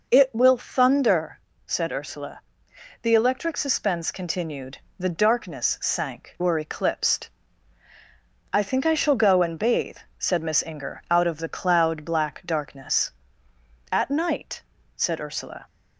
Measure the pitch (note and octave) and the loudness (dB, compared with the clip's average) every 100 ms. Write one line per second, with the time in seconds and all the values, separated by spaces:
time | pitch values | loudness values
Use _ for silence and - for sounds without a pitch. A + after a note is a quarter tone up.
0 | _ C4 C4 A3+ B3+ B3 - - B3+ C#4 | _ 4 4 4 4 4 -2 2 4 4
1 | B3 F3 D#3+ - _ _ - - E3 B2+ | 4 2 0 -16 _ _ -8 -4 -2 -4
2 | D3 D3 C#3+ C#3 _ _ _ - - - | -8 -10 -10 -10 _ _ _ -20 -20 -6
3 | A#3 A3+ A#3+ C4 E4 - C#4 - G#3 E3+ | 2 4 4 0 -4 -4 -4 -2 -2 -2
4 | E3 - F3+ F#3 E3 C#3+ C3+ - _ - | -4 -6 -6 -4 -4 -6 -10 -14 _ -4
5 | F3+ E3 G#3+ A#3 - C#3 - - - - | -4 2 2 2 -4 -6 -6 -6 -6 -4
6 | C#3+ B2 - _ F3+ E3 D3+ - F#3 - | -6 -8 -16 _ -2 0 -4 -2 -2 -2
7 | - - - _ _ _ _ _ _ - | -4 -4 -8 _ _ _ _ _ _ -20
8 | - _ _ _ _ G#3 G3+ C4 D#4 D#4 | -20 _ _ _ _ -2 0 0 0 0
9 | D4+ A#3+ G#3+ F#3 E3+ E3 A3+ G#3 C3+ - | 2 4 6 4 2 0 0 0 -2 -10
10 | - _ - E3+ D#3+ D#3 D#3+ D#3 C#3 C#3+ | -20 _ -2 -2 0 -4 -4 -10 -10 -12
11 | - F3 F3 D#3 E3 - F3+ F3 E3 D#3 | 0 2 2 -2 -8 -2 2 4 4 0
12 | D3+ D#3+ D3+ - F3 D#3 C#3+ C#3 C#3 - | -2 -2 -2 -6 -4 -4 -4 -14 -6 -4
13 | - _ _ _ _ _ _ _ _ - | -4 _ _ _ _ _ _ _ _ -2
14 | - C#4+ F4 A#3+ - - _ _ _ - | 0 -2 0 -4 -6 -18 _ _ _ -6
15 | - D#3 D3 - - D3 - _ _ | -4 -4 -6 -10 -12 -14 -18 _ _